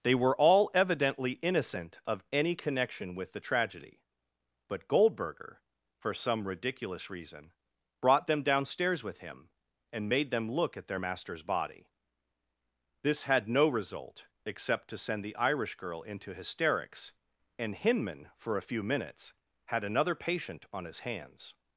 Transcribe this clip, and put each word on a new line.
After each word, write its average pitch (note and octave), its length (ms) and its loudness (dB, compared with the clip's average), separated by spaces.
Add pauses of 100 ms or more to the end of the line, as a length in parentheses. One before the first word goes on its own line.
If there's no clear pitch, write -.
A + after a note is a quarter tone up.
They B2 120 6
were B2+ 200 4
all F#3 380 8
evidently C#3 600 2 (100)
innocent C3 600 0
of G#2 260 -2
any D#3+ 240 2
connection B2+ 580 -4
with F2+ 200 -8
the G2+ 60 -8
tragedy; G#2+ 600 -2 (680)
but F#2+ 200 -6
Goldberger, A2+ 760 2 (380)
for A2 120 -2
some A2 360 -2
ridiculous F#2+ 640 -6
reason, D#2+ 400 -12 (500)
brought C3 240 6
them D3+ 160 0
downstairs C#3 600 0
with G2 160 -8
him C#2 320 -16 (420)
and G#2+ 160 -4
made C3 220 0
them A2+ 200 -2
look C#3+ 280 -2
at F#2+ 100 -12
their F#2+ 120 -2
master's F2+ 440 -6
body. E2 480 -4 (1120)
This C#3+ 220 2
had B2+ 240 4
no C#3 200 4
result F#2+ 600 -4 (180)
except - 440 -4
to G#2+ 80 -8
send G#2 260 -4
the G#2 120 -8
Irish B2 380 0
girl E2+ 300 -8
into G#2 280 -10
hysterics, F#2 800 -4 (460)
and A2 160 -4
Hinman G2+ 600 -2
for A2 200 -4
a F#2+ 60 -2
few A2+ 220 -4
minutes G#2+ 500 -4 (320)
had A2+ 180 -2
another C3+ 300 0
patient D#3 580 -6
on F#2 120 -6
his E2 160 -10
hands. F2+ 560 -10 (220)